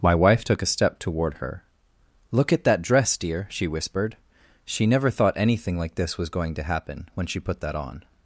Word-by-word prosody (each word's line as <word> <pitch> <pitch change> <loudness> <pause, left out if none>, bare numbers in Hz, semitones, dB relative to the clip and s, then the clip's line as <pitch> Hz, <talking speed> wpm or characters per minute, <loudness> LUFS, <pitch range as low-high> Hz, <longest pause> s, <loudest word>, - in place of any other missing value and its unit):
My 85 -2 +6
wife 100 +7 +6
took - - 0
a - - +3
step - - +1
toward 80 -2 -3
her. - - -9 0.7
"Look 135 +7 +2
at 165 -1 +3
that 110 - +4
dress, 125 +7 +4
dear," 85 +2 -4
she 90 - -2
whispered; 95 +7 -4 0.5
"she 110 - 0
never 135 +3 +4
thought 100 -4 +3
anything 105 -3 +1
like 85 -1 -5
this 85 -3 -3
was 85 - -3
going 80 -1 -4
to 75 - -6
happen 80 +1 -6
when - - -5
she - - -4
put - - -6
that 75 0 -5
on." 70 -5 -8
90 Hz, 210 wpm, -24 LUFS, 80-115 Hz, 0.7 s, My